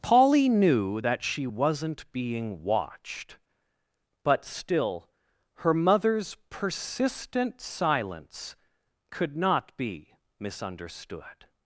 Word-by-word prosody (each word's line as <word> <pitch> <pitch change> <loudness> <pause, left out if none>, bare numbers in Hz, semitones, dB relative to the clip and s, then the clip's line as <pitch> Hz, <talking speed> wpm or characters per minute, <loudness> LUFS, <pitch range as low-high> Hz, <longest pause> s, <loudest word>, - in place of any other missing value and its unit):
Polly 265 +3 +7
knew 125 - +4
that 120 +2 -1
she 140 -3 -2
wasn't 150 +6 -2
being 115 -8 -5
watched, 105 +3 -4 0.9
but - - +3
still - - -3 0.5
her 165 - +4
mother's 205 +4 +3
persistent 250 +5 -3
silence 105 - -3 0.6
could 160 -4 -4
not 185 +3 +1
be 100 - -7 0.3
misunderstood. 95 -4 -11
150 Hz, 90 wpm, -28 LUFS, -, 0.9 s, Polly